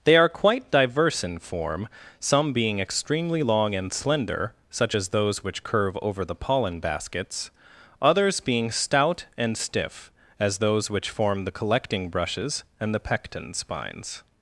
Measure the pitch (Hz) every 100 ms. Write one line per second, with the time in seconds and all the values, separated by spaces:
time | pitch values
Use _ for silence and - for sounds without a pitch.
0 | - 165 165 - 202 254 - 143 131 131
1 | 160 - 87 85 - 87 80 80 113 -
2 | - - - 143 151 123 113 101 95 -
3 | - 156 170 165 127 110 107 98 92 -
4 | 135 151 113 90 107 _ _ - 117 107
5 | 92 107 104 98 98 - - 110 98 92
6 | 104 98 90 85 - 135 101 85 82 76
7 | - 87 98 - - _ - - - _
8 | 139 175 196 - - 120 113 - - 143
9 | 147 175 - - 117 110 - 110 80 -
10 | - _ - _ 104 95 107 107 - 104
11 | - - 104 98 92 - 107 123 - 104
12 | 90 87 85 - 131 - - _ 107 107
13 | - 117 - - - - - 82 52 50
14 | - - _ _